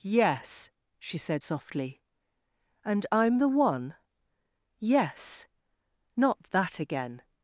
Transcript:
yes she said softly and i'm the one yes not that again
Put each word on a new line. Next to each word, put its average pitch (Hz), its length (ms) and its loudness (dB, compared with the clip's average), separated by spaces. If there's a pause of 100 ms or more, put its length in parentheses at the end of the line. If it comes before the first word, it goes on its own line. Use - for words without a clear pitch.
yes 196 680 0 (260)
she - 220 -8
said 151 260 -4
softly 135 600 -8 (840)
and 208 260 0
i'm 226 280 4
the 277 100 4
one 165 460 2 (840)
yes 220 680 -2 (680)
not 247 360 0
that 185 300 0
again 127 420 -6 (200)